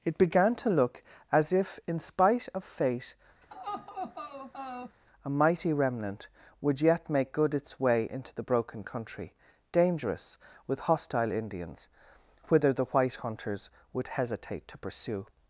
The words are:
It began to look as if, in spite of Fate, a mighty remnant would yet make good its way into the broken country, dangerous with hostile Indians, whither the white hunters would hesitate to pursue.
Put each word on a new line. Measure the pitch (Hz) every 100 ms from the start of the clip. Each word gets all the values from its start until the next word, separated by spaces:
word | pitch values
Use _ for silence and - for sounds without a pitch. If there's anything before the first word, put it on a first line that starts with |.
It | - 156
began | 180 180 202
to | 240 226
look | 165 123 - - - _
as | 151 151
if, | 185 190 -
in | - 165
spite | - - 185 240 -
of | 190
Fate, | - - 139 123 - - _ _ - - 403 415 - 381 359 - 294 277 262 277 262 247 247 _ _ _
a | 143
mighty | 143 156 175 170
remnant | 147 135 120 104 101 - _ - _
would | 147 135
yet | 160 165 -
make | 143 131
good | - 151
its | 143 - -
way | 131 117 113
into | 135 127
the | -
broken | 113 120 117 113
country, | 95 120 110 - 92 _ _ _ _
dangerous | 175 175 165 120 80 - - - - -
with | 135 -
hostile | 160 - 127 113
Indians, | 98 110 95 85 69 - _ - - _ _ -
whither | 160 139
the | 131
white | 131 139 131
hunters | - 120 110 113 101 - _ _
would | 127 -
hesitate | - 120 110 - 87 -
to | -
pursue. | 95 - - 104 98 _